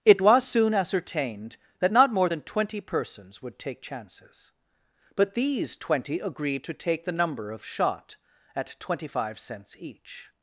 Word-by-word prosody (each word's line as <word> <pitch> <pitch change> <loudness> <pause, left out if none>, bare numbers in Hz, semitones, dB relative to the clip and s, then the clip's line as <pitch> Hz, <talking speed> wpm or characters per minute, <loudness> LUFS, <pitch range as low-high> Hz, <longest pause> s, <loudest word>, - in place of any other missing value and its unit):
It 205 -2 +9
was 240 +6 +8
soon 225 -3 +5
ascertained 150 - -1 0.2
that 185 +3 +2
not 255 +2 +7
more 185 -3 +3
than 170 -3 -3
twenty 215 0 -2
persons 100 - -6
would 125 -3 -12
take - - -5
chances; - - -9 0.6
but 200 0 +2
these 270 +3 +1
twenty 340 - -1
agreed 140 -3 -4
to 165 - -5
take 165 +1 -1
the 180 - -3
number 155 -11 -2
of 110 - -11
shot, - - -2 0.4
at - - -5
twenty - - -4
five 110 0 -4
cents 100 -1 -5
each. - - -14
175 Hz, 160 wpm, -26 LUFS, 130-215 Hz, 0.6 s, It